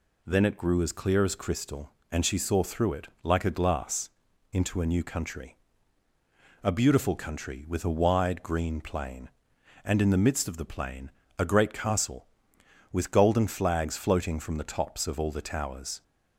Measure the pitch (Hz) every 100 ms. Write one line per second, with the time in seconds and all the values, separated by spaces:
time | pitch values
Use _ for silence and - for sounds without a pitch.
0 | _ _ - 95 104 - 87 87 82 -
1 | 95 98 95 - - 82 - 71 73 _
2 | _ 85 - 95 - 98 90 - 113 73
3 | - _ 85 90 95 87 90 76 - -
4 | - _ _ _ _ 95 90 92 82 87
5 | - 85 82 76 65 _ _ _ _ _
6 | _ _ _ _ _ _ 104 90 131 135
7 | - 85 - 76 - 65 76 85 87 80
8 | 85 92 90 87 - 82 82 80 - 78
9 | 65 64 64 _ _ _ _ - - 104
10 | 101 95 113 139 - 82 76 - 65 65
11 | 65 _ _ - 87 101 107 - 107 107
12 | - 64 _ _ _ _ _ _ _ 92
13 | - 104 104 110 107 - 92 82 78 -
14 | - 92 90 78 - 78 71 - 78 -
15 | - 73 78 76 - 80 71 65 69 -
16 | _ _ _